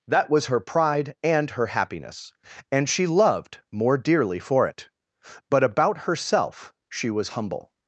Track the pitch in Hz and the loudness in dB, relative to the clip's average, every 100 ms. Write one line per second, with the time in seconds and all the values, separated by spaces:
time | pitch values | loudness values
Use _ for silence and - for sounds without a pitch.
0 | - 160 - 151 135 120 - 165 160 147 | 2 0 4 2 2 -2 0 0 2 0
1 | 143 - 160 156 151 - 113 113 95 82 | -4 -4 0 2 0 -2 -2 0 -2 -6
2 | 62 - - _ - - _ 135 143 - | -12 -16 -20 _ -20 -20 _ 0 0 0
3 | 185 170 214 95 - - _ 107 117 139 | 2 4 4 2 -6 -20 _ -2 0 2
4 | 151 160 107 90 - 131 90 - - _ | 2 2 2 -4 0 2 2 -2 -20 _
5 | _ _ - - _ 139 127 104 170 180 | _ _ -20 -20 _ 2 4 2 0 0
6 | - 165 - 202 85 - - _ _ - | -4 -4 0 0 0 -6 -20 _ _ -6
7 | 123 107 98 - 104 - - _ | -4 -2 -4 -6 -6 -8 -10 _